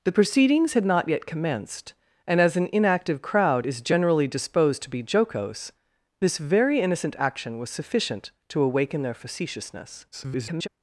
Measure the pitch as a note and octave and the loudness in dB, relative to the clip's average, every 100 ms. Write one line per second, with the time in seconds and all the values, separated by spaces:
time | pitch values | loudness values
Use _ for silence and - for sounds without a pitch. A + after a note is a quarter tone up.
0 | - F3+ G3+ C#4 C4+ D4 E4 A#3+ F#3+ F3 | 2 4 4 4 4 4 4 2 2 2
1 | - D#3 - D#3 E3 A#2+ - - - _ | 2 -4 -4 -4 -2 -4 -6 -14 -16 _
2 | _ _ - F3 F3 F3 F3+ G#3+ G#3 F3+ | _ _ 0 4 4 2 0 2 2 2
3 | - C#3+ - G#3 F#3 B2+ A#2+ B2 A#2 F3 | -2 -4 0 2 4 2 0 -6 0 2
4 | F3 D#3 C#3 C3 - E3+ D3+ C3 - B2+ | 4 2 2 -2 -2 2 2 0 -6 -8
5 | A#2 G3+ A3+ A2+ G2+ A2+ - _ _ _ | 0 0 2 -2 -6 -8 -16 _ _ _
6 | _ _ F#3 - D3 G3+ C4 C#4+ F#3 F3+ | _ _ -2 -2 0 2 4 2 0 0
7 | D#3 - C3+ - B2 A2+ A#2+ - - A#3 | -4 -2 -4 -2 -10 -8 -8 -10 -2 -2
8 | - G#2 - _ _ D#3 C3+ C3+ C#3 D3+ | -2 -6 -10 _ _ 0 2 2 0 -2
9 | C3 A#2 - - E3+ A2+ - F#2 - - | -4 -8 -12 -8 -8 -8 -12 -14 -16 -18
10 | - - C3+ B2+ A2+ E3 - _ | -20 -14 -8 -6 -6 -8 -8 _